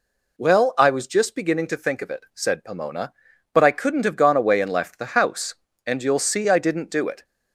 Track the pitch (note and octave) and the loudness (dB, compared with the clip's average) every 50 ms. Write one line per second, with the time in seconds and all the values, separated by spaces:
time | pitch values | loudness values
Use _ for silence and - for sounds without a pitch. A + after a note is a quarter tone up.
0 | _ _ _ _ _ _ _ _ B2 D#3 F3+ G#3 A#3+ C4 - - C#3 C#3+ C3 C3 | _ _ _ _ _ _ _ _ 2 4 4 4 4 2 4 4 4 4 4 0
1 | B2+ _ - F#3+ A3 - _ C4+ G3 E3 D#3+ D#3+ E3 D#3+ D#3+ D3 - D3+ C3+ - | -6 _ 0 0 0 0 _ -6 -2 -2 -2 -2 -2 -6 -8 -6 -4 -6 -6 -6
2 | - F2 C#2+ - - _ _ - - A2 F2+ E2 _ A2 G2+ F2 D#2 D2 D2+ E2+ | -8 -10 -10 -12 -12 _ _ -6 -4 -4 -4 -4 _ -14 -12 -10 -10 -8 -8 -8
3 | A2 C3 _ _ _ _ _ _ _ _ _ D#3+ D3+ D3 - - - C#4 D4 D4 | -8 -10 _ _ _ _ _ _ _ _ _ 4 4 4 2 0 -4 -4 -2 -2
4 | G#3 G#3+ D#3 - D3 D3 D3 C3+ A#2 G#2+ G#2 G2+ G2 F#2+ F#2 F2+ E2 - _ _ | -2 -4 0 2 2 4 4 2 2 2 2 2 0 0 0 -2 -2 -2 _ _
5 | A#2+ - - A#3+ G#3 - - - - - - _ _ _ _ _ _ A#2+ B2+ C3 | -14 -2 0 0 0 0 -2 -8 -12 -12 -12 _ _ _ _ _ _ -6 -6 -4
6 | B2 C3+ C#3 C#3 - - - G#3 G#3+ G#3 F#3+ E3+ C#3 E3 D3+ E3+ D#3+ - - D#3 | -2 -2 0 0 -2 -2 -4 -2 0 2 0 2 0 -2 -2 -2 -8 -4 -4 -4
7 | C3 - - - _ _ _ _ _ _ | -4 -4 -8 -10 _ _ _ _ _ _